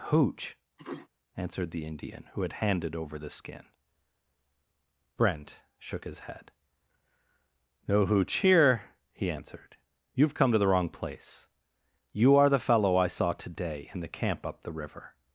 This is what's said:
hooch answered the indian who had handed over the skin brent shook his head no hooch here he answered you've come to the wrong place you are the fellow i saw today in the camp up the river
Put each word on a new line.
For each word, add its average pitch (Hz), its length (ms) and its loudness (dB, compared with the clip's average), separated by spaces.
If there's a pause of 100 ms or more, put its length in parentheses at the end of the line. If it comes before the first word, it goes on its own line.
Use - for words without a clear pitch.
hooch - 520 0 (800)
answered 90 340 -6
the 82 140 -6
indian - 480 -10
who - 80 -6
had 90 180 -6
handed 87 380 -2
over 78 200 -8
the 76 120 -10
skin - 360 -12 (1500)
brent 85 460 -2 (180)
shook - 240 -8
his - 240 -10
head - 240 -14 (1300)
no 104 200 4
hooch 95 320 2
here 156 580 4 (160)
he 92 180 -4
answered - 460 -12 (380)
you've 139 200 2
come 131 160 2
to 110 80 2
the 101 80 4
wrong 92 240 2
place - 560 -10 (680)
you 123 220 6
are 143 160 6
the 139 80 4
fellow 104 400 2
i 90 100 4
saw 87 260 0
today 82 600 -8
in 87 80 -4
the 82 80 -8
camp - 380 -4
up - 160 -10
the 82 100 -8
river - 420 -12 (200)